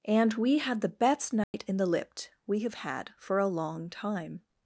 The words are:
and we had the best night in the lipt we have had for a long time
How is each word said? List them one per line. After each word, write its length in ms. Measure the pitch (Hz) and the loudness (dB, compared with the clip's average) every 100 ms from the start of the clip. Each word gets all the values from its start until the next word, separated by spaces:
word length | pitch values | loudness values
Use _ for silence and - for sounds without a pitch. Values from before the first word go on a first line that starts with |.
and 280 | - 220 226 | 4 4 4
we 240 | 220 240 294 | 4 2 2
had 240 | 277 226 | 2 -2
the 80 | 196 | -2
best 420 | - 240 285 - | 2 2 2 0
night 320 | 220 208 - - | -2 -2 -6 -4
in 100 | 190 | 0
the 80 | |
lipt 440 | 185 165 - - - _ - | 2 2 -2 -12 -14 _ -4
we 140 | 208 | -2
have 140 | 233 | -2
had 360 | - 151 131 - _ | -6 -6 -6 -8 _
for 200 | - 190 | -2 0
a 100 | 196 | 2
long 420 | 170 156 160 170 | 0 -4 -6 -10
time 520 | - 208 196 156 160 _ _ | -6 -4 -4 -6 -12 _ _